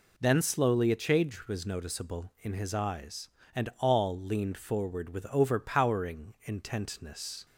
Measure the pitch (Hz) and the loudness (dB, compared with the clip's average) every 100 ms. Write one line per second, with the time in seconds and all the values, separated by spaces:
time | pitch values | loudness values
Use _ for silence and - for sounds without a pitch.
0 | _ _ 123 139 - - 131 120 117 113 | _ _ 4 6 4 2 4 6 4 2
1 | - 156 160 - - 95 98 90 87 - | 4 4 2 -4 -6 -4 -4 -4 -6 -8
2 | 87 87 87 _ 110 98 98 104 104 85 | -6 -8 -8 _ -6 -4 -2 -2 -2 -4
3 | 69 - - _ - 127 117 - 131 123 | -8 -12 -14 _ -10 -6 -6 0 2 4
4 | 98 92 95 104 98 92 - 107 98 90 | 2 -2 -2 -2 -2 -6 -4 -2 -2 -4
5 | 82 92 - 139 135 117 - 143 127 104 | -6 -8 -2 4 4 4 0 2 2 2
6 | 87 80 85 - - 104 - 110 98 - | -2 -6 -14 -14 -8 -8 -4 -6 -6 -10
7 | 82 - - - - | -12 -10 -10 -12 -16